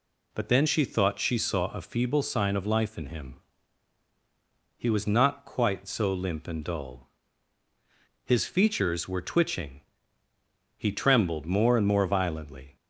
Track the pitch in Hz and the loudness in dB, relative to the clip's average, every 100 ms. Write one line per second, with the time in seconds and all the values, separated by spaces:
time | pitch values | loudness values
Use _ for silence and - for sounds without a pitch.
0 | _ _ _ - - 123 151 - 131 - | _ _ _ -8 2 2 2 0 0 2
1 | 101 - - 120 - 98 90 101 - 117 | 2 0 -2 -2 0 0 -2 -4 -6 -4
2 | 123 143 139 120 101 101 98 110 110 - | 0 -2 -2 0 0 0 0 0 0 -4
3 | 71 78 67 67 _ _ _ _ _ _ | -8 -8 -10 -14 _ _ _ _ _ _
4 | _ _ _ _ _ _ _ _ 120 107 | _ _ _ _ _ _ _ _ 0 0
5 | 104 107 139 - - - 113 98 - - | 2 4 4 0 -10 0 0 0 -8 -2
6 | 101 92 92 78 82 80 76 82 67 64 | 0 0 -2 -4 -4 -6 -4 -4 -6 -12
7 | - _ _ _ _ _ _ _ _ _ | -20 _ _ _ _ _ _ _ _ _
8 | _ _ - 120 - - 214 - 92 85 | _ _ 0 0 2 0 0 2 -2 -2
9 | - 92 - 170 165 - 71 67 _ _ | -4 -6 0 0 0 -2 -8 -12 _ _
10 | _ _ _ _ _ _ _ _ 107 101 | _ _ _ _ _ _ _ _ -4 0
11 | 139 131 90 78 78 95 117 120 101 101 | 4 4 4 -2 0 2 2 2 2 2
12 | 92 95 90 78 71 67 67 _ | 2 2 0 -4 -8 -14 -16 _